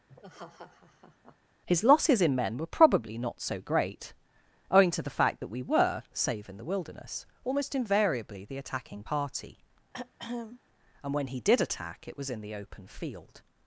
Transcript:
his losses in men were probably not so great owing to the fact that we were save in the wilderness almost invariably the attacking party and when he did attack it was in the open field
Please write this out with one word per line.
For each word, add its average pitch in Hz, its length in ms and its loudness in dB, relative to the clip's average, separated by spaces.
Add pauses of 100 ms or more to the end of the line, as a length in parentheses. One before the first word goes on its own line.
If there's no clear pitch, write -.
(1700)
his 175 180 2
losses 240 380 6
in 143 140 4
men 117 220 -2
were 156 100 -6
probably 156 500 4
not 120 240 -4
so 98 180 -4
great 104 540 -2 (560)
owing 185 220 6
to 165 100 -4
the 135 80 -6
fact - 320 0
that 117 80 -6
we 120 160 -6
were 131 400 2 (100)
save 107 360 -4
in 98 80 -12
the 110 80 -12
wilderness - 600 -8 (200)
almost 277 280 -2
invariably 185 720 0
the 135 120 -8
attacking 120 480 -8
party - 580 -4 (1400)
and 143 100 -4
when 143 160 -2
he 127 120 -6
did 233 200 4
attack - 460 -4
it - 100 -12
was 135 140 -8
in 110 100 -4
the 107 140 -8
open 101 320 -12
field 101 560 -10 (240)